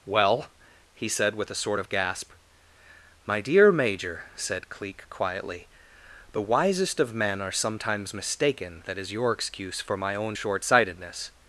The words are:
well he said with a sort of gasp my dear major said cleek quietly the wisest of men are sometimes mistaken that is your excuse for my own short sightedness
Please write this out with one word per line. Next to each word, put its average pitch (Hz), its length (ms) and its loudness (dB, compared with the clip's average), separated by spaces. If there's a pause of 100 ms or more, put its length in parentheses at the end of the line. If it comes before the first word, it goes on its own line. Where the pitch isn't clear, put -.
well 104 460 4 (420)
he - 140 -8
said 104 280 0
with 104 160 -4
a 101 40 -8
sort 104 240 -2
of 95 120 -6
gasp 95 420 -4 (920)
my 104 140 0
dear 190 320 8
major 98 640 -2
said - 340 -6
cleek - 400 -10
quietly 92 580 -6 (640)
the 120 100 -2
wisest 175 580 2
of 117 140 2
men 101 280 0
are 95 100 -4
sometimes 107 600 -2
mistaken 95 720 -2
that 92 120 -6
is 95 140 -8
your 117 200 0
excuse - 500 -6
for 101 160 -2
my 98 180 -2
own 107 200 -4
short 101 320 -2
sightedness 90 680 2 (180)